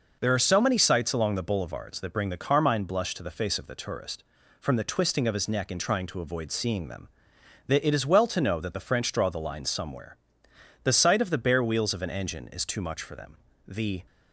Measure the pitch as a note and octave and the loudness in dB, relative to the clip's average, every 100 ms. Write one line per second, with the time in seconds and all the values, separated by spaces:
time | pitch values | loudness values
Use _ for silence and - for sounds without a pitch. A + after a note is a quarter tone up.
0 | _ _ B2 B2+ - G3 B3+ B3 - A#2+ | _ _ 2 2 4 4 6 4 4 4
1 | A#2 B2 G#2+ G2 F2 G2+ E2+ C#2+ G#1+ - | 2 2 2 0 0 -2 -2 -6 -8 -8
2 | F#2 G#2+ G2+ F2+ - C#3+ D#3 A2 F#2 F#2 | -6 -2 -2 -4 2 4 4 2 0 -2
3 | F2+ - E2+ - G#2 - C2+ - - C#2+ | -2 -6 -10 -4 -2 -2 -6 -12 -8 -10
4 | - - _ _ _ _ - A#2+ - - | -10 -12 _ _ _ _ 0 0 0 0
5 | F3 - A#2 G2+ - G#2+ F2+ F2+ - G2+ | 0 2 0 0 -2 -2 -4 -6 -2 -2
6 | F#2 F#2 D#2+ E2 D#2+ - A#2+ G#2 C#2 G#1 | -2 -6 -6 -6 -6 -4 -2 -2 -4 -12
7 | - _ _ _ - - - C#3 D3+ D3 | -16 _ _ _ -20 -18 0 2 2 0
8 | C3 F#3+ A#3 G3 B2 E2 E2+ F#2+ - A#2+ | 4 4 4 2 2 0 -2 -6 -2 -2
9 | A#2+ - F#2+ F2 D#2 D2 C2+ - D#2+ B1 | 0 0 0 0 -6 -6 -6 -6 -6 -8
10 | G1+ - _ _ _ - - _ C3+ B2 | -14 -20 _ _ _ -20 -20 _ 2 4
11 | E3+ G#3 G3+ D3+ B2 B2+ A#2 A2+ G#2+ F#2 | 6 4 2 0 4 4 4 2 2 -2
12 | F2 F2+ F#2 E2 A#1+ F#2 - A2 E2+ D#2+ | -4 -2 -4 -6 -10 -8 -6 -4 -4 -6
13 | - C2 G1+ - _ _ - G2+ A2 F#2 | -10 -14 -16 -20 _ _ -12 -4 -4 -4
14 | - _ _ | -8 _ _